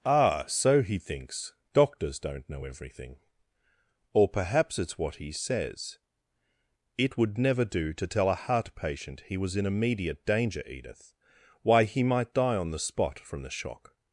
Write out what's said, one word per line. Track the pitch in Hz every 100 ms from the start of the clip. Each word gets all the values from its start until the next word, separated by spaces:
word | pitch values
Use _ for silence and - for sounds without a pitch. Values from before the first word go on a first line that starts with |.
'Ah, | 131 147 120 76 -
so | - - 143
he | 101 98
thinks. | - 69 65 - - _ _
Doctors | 143 147 - 76 -
don't | 78 69 -
know | 71
everything. | 67 65 64 - 64 64 _ _ _ _ _ _ _ _ _
Or | 110 101
perhaps | 104 90 143 160 -
it's | 85 -
what | 78
he | - 73
says. | 76 - 110 65 50 - - _ _ _ _ _ _ _ _ _ -
It | 131 -
would | 113 104
never | 131 123
do | 117 92 78
to | 78 87
tell | 107 95
a |
heart | 90 - 82 -
patient | - 80 69 - 69 -
he | 95
was | 95
in | 101
immediate | 98 101 117 110 85 73
danger, | - 107 117 82 62
Edith; | 65 60 - - _ _ _ _ _
why, | 113 113
he | 107 -
might | 123 123 117
die | 139 127
on | 107 82
the | 78
spot | - - 80 -
from | - 71
the | 67
shock.' | - - 60 - _ _